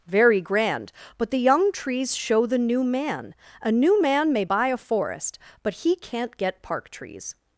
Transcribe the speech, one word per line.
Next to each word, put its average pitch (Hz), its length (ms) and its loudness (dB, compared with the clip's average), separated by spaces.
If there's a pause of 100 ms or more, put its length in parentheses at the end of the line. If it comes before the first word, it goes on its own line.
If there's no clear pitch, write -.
"Very 202 340 4
grand; 170 500 -2 (280)
but 226 100 -2
the 262 80 -2
young 277 340 4
trees 262 440 -4
show 233 320 0
the 247 100 0
new 247 260 0
man. 247 520 -4 (260)
A 220 100 -2
new 320 300 4
man 285 320 2
may 208 120 0
buy 202 260 0
a 254 80 -2
forest; - 600 -4 (240)
but 202 120 -4
he 349 240 0
can't 240 400 -8
get 185 240 -4
park - 280 -8
trees." - 460 -14 (220)